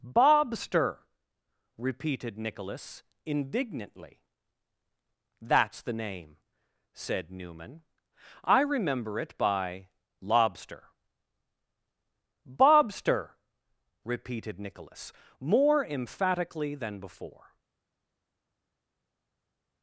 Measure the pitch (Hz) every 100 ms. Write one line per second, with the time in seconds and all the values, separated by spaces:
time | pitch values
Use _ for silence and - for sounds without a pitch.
0 | 123 220 269 302 285 - - 170 123 76
1 | _ _ _ _ _ _ _ - 127 131
2 | 156 135 120 104 110 104 95 120 - -
3 | _ _ - 147 135 214 247 147 101 95
4 | 78 - _ _ _ _ _ _ _ _
5 | _ _ _ _ 113 135 110 - - 113
6 | 110 92 78 76 _ _ _ _ _ -
7 | - 101 85 92 90 82 85 160 _ _
8 | _ _ - - - 220 285 277 175 131
9 | 107 104 156 - 110 98 92 92 92 _
10 | _ _ 95 117 113 90 - - _ _
11 | _ _ _ _ _ _ _ _ _ _
12 | _ _ _ _ 135 131 269 302 240 -
13 | - 120 82 _ _ _ _ _ _ _
14 | 113 120 - 120 107 92 101 - 78 -
15 | - - - _ 135 233 285 302 202 139
16 | 123 - 190 175 170 160 147 143 113 101
17 | 92 - 82 - - _ _ _ _ _
18 | _ _ _ _ _ _ _ _ _ _
19 | _ _ _ _ _ _ _ _